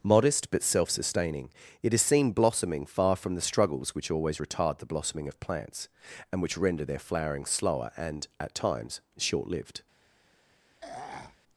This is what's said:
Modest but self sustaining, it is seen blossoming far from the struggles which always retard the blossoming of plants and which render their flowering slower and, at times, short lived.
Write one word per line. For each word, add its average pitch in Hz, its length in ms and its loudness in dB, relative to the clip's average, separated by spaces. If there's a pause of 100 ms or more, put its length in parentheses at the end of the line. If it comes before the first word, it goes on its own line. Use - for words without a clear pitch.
Modest 113 460 6
but - 140 0
self - 280 2
sustaining, 78 600 -2 (340)
it 113 100 4
is 117 80 4
seen 143 300 6
blossoming 90 540 2
far 95 320 2
from 90 180 -4
the 85 60 -4
struggles 73 540 0
which 73 160 -6
always 78 280 0
retard 76 400 -2
the - 80 -14
blossoming 76 420 -6
of - 120 -12
plants - 500 -8 (420)
and 92 80 -2
which 85 180 -2
render 85 280 2
their 71 140 -4
flowering 76 460 -4
slower 67 520 0
and, 76 300 -6 (120)
at - 140 -8
times, 62 480 -4 (160)
short - 300 -2
lived. - 340 -8 (1800)